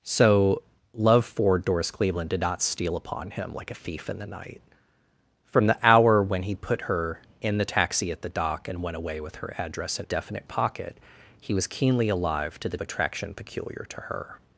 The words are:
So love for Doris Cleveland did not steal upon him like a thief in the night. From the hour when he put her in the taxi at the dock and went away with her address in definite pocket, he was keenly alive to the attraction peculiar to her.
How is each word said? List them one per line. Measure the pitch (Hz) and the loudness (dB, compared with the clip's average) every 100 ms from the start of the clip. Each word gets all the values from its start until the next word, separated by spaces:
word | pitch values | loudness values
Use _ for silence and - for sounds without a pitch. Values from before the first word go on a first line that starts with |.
So | - - 113 104 98 95 _ _ _ | -6 4 6 8 4 2 _ _ _
love | 113 110 120 | 2 6 6
for | 117 - 101 92 | 4 0 2 2
Doris | 90 87 82 | 2 0 -2
Cleveland | - 95 85 82 | -2 -2 0 -4
did | 90 | -2
not | 87 90 | -2 -2
steal | - - 85 | -4 -2 -4
upon | 82 - - 90 | -4 -6 -8 -8
him | - 90 | -8 -8
like | - - | -10 -12
a | |
thief | - - 80 - | -12 -10 -10 -8
in | 98 | -10
the | 101 | -10
night. | 95 - - _ _ _ _ _ _ _ _ _ | -12 -14 -18 _ _ _ _ _ _ _ _ _
From | 135 107 | 4 4
the | - | 4
hour | 117 117 117 107 | 8 8 8 4
when | 98 92 | 2 -2
he | 95 | -2
put | 98 - 117 | -6 -4 -4
her | - 87 82 82 - _ | -2 -2 -2 -6 -14 _
in | 110 104 | -2 -2
the | |
taxi | 101 - 87 - 90 | 0 2 2 0 -4
at | 80 | -4
the | 90 | -6
dock | 85 80 78 - | -4 -2 -4 -6
and | 90 | -6
went | 87 80 | -6 -6
away | 82 78 | -6 -8
with | 78 - | -10 -10
her | - - | -10 -8
address | 82 80 82 - | -8 -6 -6 -8
in | |
definite | 95 82 - 101 | -4 -4 -4 -12
pocket, | - - 117 - 92 - - - - _ | -6 -4 -2 -4 -12 -12 -20 -20 -20 _
he | - | -2
was | 98 - | -2 -2
keenly | - 131 127 107 | 0 2 4 2
alive | 92 85 76 78 - | 0 0 -2 -4 -6
to | - | -8
the | - | -6
attraction | 82 - 76 - 90 | -6 -2 -2 -2 -10
peculiar | - 107 - - - - | -10 -10 -8 -8 -10 -12
to | - | -12
her. | - - - - _ | -10 -10 -10 -16 _